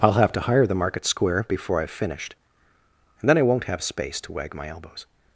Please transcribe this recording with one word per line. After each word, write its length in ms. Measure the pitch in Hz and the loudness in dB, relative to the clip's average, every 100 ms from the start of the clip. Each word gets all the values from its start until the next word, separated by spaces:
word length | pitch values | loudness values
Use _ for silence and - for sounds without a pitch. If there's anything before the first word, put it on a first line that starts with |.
I'll 100 | 107 | 4
have 180 | 104 104 | 4 4
to 80 | 107 | 2
hire 260 | 110 123 | 2 4
the 80 | 110 | 4
market 320 | 95 90 - | 2 -2 -2
square 400 | - - 95 90 104 | -4 0 0 0 0
before 320 | 95 - 87 | -4 0 -2
I've 120 | 80 | -2
finished, 420 | - 101 73 - - _ _ _ _ _ _ _ _ | -4 -6 -6 -12 -14 _ _ _ _ _ _ _ _
and 80 | 123 | 4
then 80 | 160 | 6
I 60 | |
won't 220 | 127 123 | 6 2
have 180 | - 87 | 0 -6
space 360 | - - 67 - | -6 -6 -6 -8
to 100 | - | -10
wag 240 | 78 71 | -8 -8
my 120 | 78 76 | -10 -12
elbows. 380 | 82 - - - _ _ | -12 -16 -20 -20 _ _